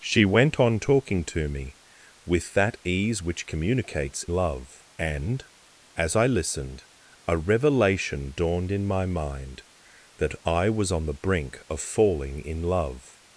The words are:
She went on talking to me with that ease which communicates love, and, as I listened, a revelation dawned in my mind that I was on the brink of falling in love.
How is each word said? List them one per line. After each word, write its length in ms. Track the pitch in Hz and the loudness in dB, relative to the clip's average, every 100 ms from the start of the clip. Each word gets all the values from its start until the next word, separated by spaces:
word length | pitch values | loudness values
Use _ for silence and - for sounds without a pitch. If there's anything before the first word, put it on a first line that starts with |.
She 220 | - 117 | 2 4
went 340 | 101 107 147 - | 6 6 4 4
on 200 | 123 110 | 2 2
talking 480 | - 139 - 92 78 | 2 2 2 -2 -2
to 240 | 82 76 | -4 -4
me 280 | 69 67 - - - - - - | -4 -10 -14 -20 -20 -20 -16 0
with 280 | 87 - | 0 2
that 240 | - 101 - 92 | 0 0 0 -2
ease 360 | 90 107 107 | 0 0 -2
which 240 | 85 82 - | -4 -6 -6
communicates 760 | 80 85 127 - - 69 - - | -2 0 0 -2 -4 -6 -8 -4
love, 580 | 87 87 65 64 - - - | -2 0 -4 -10 -20 -20 -6
and, 480 | 82 73 78 131 - - - - - - | -4 -2 -4 -6 -8 -20 -20 -20 -12 -4
as 220 | 85 107 | 0 2
I 80 | 120 | 2
listened, 580 | 110 80 - 65 67 - - - - - | 2 0 -6 -8 -12 -18 -20 -20 -10 -2
a 120 | 85 | -2
revelation 960 | 85 113 147 135 98 95 - 73 69 69 | 2 2 4 4 4 2 -2 -6 -6 -2
dawned 360 | 85 87 92 | 0 0 -2
in 140 | 101 98 | -2 0
my 200 | 95 92 | 0 0
mind 580 | 87 73 69 67 64 - _ - - - - | -2 -4 -6 -12 -14 -20 _ -20 -20 -20 -4
that 160 | 76 - | -4 -2
I 240 | - 85 101 | 0 2 2
was 240 | 110 95 | 0 0
on 140 | 85 78 | 0 -2
the 80 | |
brink 460 | 73 95 92 67 - - | -4 0 0 -2 -12 -10
of 100 | 78 | -8
falling 600 | - - 107 80 69 71 | -4 4 4 4 -4 -8
in 200 | 73 80 | -8 -4
love. 580 | 85 92 73 64 - - _ | 0 0 -2 -8 -18 -20 _